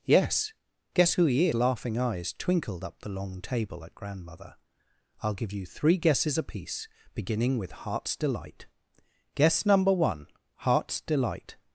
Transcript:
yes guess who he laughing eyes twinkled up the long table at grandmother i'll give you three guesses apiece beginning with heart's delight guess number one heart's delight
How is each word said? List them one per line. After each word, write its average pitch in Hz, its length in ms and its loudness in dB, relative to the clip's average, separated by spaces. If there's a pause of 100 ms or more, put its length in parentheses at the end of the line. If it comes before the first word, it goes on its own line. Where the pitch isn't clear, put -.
yes - 500 2 (400)
guess 175 200 4
who 175 120 4
he 147 280 4
laughing 120 440 0
eyes 107 340 -2
twinkled 113 520 -2
up 85 160 -8
the 107 100 -8
long 95 320 -6
table 101 420 -4
at 82 120 -16
grandmother 90 600 -12 (680)
i'll 107 120 0
give 98 180 -6
you 98 140 -6
three 165 320 2
guesses 151 400 0
apiece - 500 -8 (260)
beginning 117 440 0
with 95 140 -4
heart's - 440 -6
delight 104 520 -4 (680)
guess - 320 2
number 196 260 6
one 107 360 0 (300)
heart's - 420 0
delight 120 560 -2 (200)